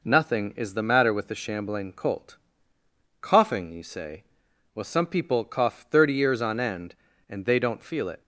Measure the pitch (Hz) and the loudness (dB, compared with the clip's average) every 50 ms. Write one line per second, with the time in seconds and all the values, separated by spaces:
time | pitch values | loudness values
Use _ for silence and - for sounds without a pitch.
0 | _ 110 123 160 156 - 123 107 101 101 - - 117 98 95 110 107 110 120 131 | _ 4 4 4 4 2 -4 -4 -4 -6 -6 -8 -8 -6 -6 -6 -2 2 4 4
1 | 123 117 104 101 - - 110 - - - 107 107 104 98 104 104 98 92 - - | 4 4 2 0 -4 -6 -10 -10 -8 -8 -6 -6 -6 -6 -6 -6 -6 -8 -10 -4
2 | - 143 98 - _ - - _ _ _ _ _ _ _ _ _ _ _ _ _ | -2 -2 -2 -4 _ -20 -20 _ _ _ _ _ _ _ _ _ _ _ _ _
3 | _ _ _ _ - - - 220 214 - 123 101 87 82 85 85 82 - - 92 | _ _ _ _ -2 4 6 6 6 4 -2 -6 -6 -8 -10 -14 -14 -12 -10 -10
4 | 80 76 76 - _ _ _ _ _ _ _ _ _ _ _ 110 101 - - 165 | -10 -10 -12 -14 _ _ _ _ _ _ _ _ _ _ _ -10 -10 -2 0 -2
5 | 170 165 - 180 160 - 131 117 107 - - - 123 117 - - - _ - 151 | 0 0 -2 -4 0 0 0 0 0 -4 -2 0 0 0 0 -4 -10 _ 4 4
6 | 156 147 139 135 139 135 131 113 120 110 110 117 123 117 95 87 87 - - _ | 6 6 4 0 2 0 0 0 -2 -2 -2 -2 -2 -2 -4 -6 -10 -12 -16 _
7 | _ _ _ _ _ _ 107 98 95 117 123 123 123 120 110 - - - 170 147 | _ _ _ _ _ _ -10 -4 0 2 2 2 2 0 -4 -6 -10 -8 -6 -4
8 | 107 90 80 - _ | -4 -4 -6 -10 _